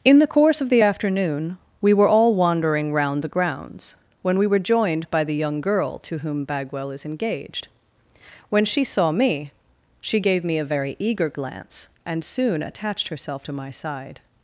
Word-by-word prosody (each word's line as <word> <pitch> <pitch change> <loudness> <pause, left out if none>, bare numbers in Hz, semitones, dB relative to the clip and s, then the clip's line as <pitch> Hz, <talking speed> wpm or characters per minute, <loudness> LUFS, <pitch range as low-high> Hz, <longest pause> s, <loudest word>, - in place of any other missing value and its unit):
"In 270 +3 +10
the 300 - +8
course 300 0 +5
of 265 - -1
the 245 -2 +6
afternoon 190 -6 +1 0.2
we 205 0 +6
were 205 0 +7
all 225 +2 +6
wandering 160 -5 +1
round 145 -1 +1
the 160 - -4
grounds, 175 +1 -3 0.3
when 185 +1 +1
we 205 - +4
were 200 -1 +3
joined 180 -6 +1
by 160 -2 +2
the 150 0 -3
young 150 0 -2
girl 200 +3 -1
to 165 - -7
whom 145 -2 -4
Bagwell 140 -1 -5
is 140 +2 -11
engaged. 155 +9 -5 0.8
When 210 0 +4
she 270 +7 +2
saw 175 -9 +2
me 155 - 0 0.5
she 220 - 0
gave 190 -3 +1
me 165 -2 0
a 155 - -2
very 140 -2 -3
eager 200 -7 -1
glance, 135 -2 -8 0.2
and 165 -1 -4
soon 235 -6 +1
attached 210 +3 -4
herself 140 -3 -7
to 145 - -9
my 135 -1 -8
side. 135 -1 -9
165 Hz, 185 wpm, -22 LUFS, 150-205 Hz, 0.8 s, In